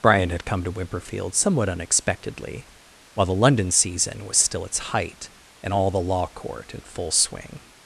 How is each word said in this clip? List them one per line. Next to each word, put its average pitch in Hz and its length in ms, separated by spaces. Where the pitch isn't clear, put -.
Brian 98 300
had 85 140
come 92 180
to 87 80
Wimperfield 92 640
somewhat 139 340
unexpectedly, - 960
while 101 120
the 92 80
London 104 380
season 92 540
was 98 120
still - 280
its - 140
height, - 500
and - 120
all 98 180
the 95 80
law 90 280
court - 460
in - 80
full - 300
swing. - 480